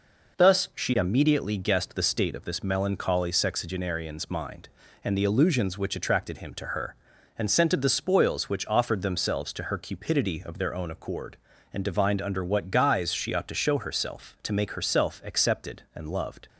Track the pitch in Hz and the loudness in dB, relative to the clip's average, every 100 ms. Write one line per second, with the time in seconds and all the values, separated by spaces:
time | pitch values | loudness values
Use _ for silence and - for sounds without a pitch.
0 | _ _ _ - 180 190 - - - 117 | _ _ _ 6 8 8 -2 -6 0 2
1 | 90 120 147 147 95 104 92 92 - - | 2 4 4 4 0 0 2 2 0 -2
2 | - - 92 - - 85 95 95 98 98 | -2 0 0 -2 -6 -4 -2 0 0 -2
3 | - 90 90 90 98 - 85 90 90 82 | 0 0 2 0 -2 -4 -6 -4 -2 -4
4 | 80 78 - 85 69 80 - _ - - | -6 -8 -6 -6 -6 -12 -20 _ -20 -6
5 | 117 98 101 110 175 127 98 95 98 90 | 0 2 4 4 4 4 0 -2 -4 -4
6 | - 98 - 80 78 - - - 58 - | 0 0 0 -10 -10 -10 -8 -6 -8 -12
7 | _ - _ - 104 - 165 143 127 - | _ -20 _ -6 0 2 2 2 2 0
8 | - 185 113 71 - 98 - 110 120 104 | 2 4 4 2 -4 -4 2 0 2 0
9 | 95 90 - 76 76 - 95 95 - 92 | 0 0 -2 -2 -4 -8 -6 -6 -6 -8
10 | - 151 98 80 - 90 90 82 85 80 | 0 0 2 -2 -6 -4 -2 -2 -6 -6
11 | - 85 62 - _ - _ 104 98 90 | -6 -6 -6 -14 _ -20 _ -4 0 2
12 | 98 101 92 92 90 101 87 127 143 110 | 2 2 -2 -2 0 0 2 2 2 2
13 | 87 - - 90 - 101 - 147 - - | -2 -4 -4 -4 -4 -2 0 0 -2 -6
14 | - - - _ - 104 104 - - 156 | -6 -8 -16 _ -2 0 0 -4 0 2
15 | 90 - - - - 110 - - - - | 0 -2 -6 0 0 0 -4 -12 -14 -10
16 | 78 92 62 - - | -4 -4 -4 -8 -20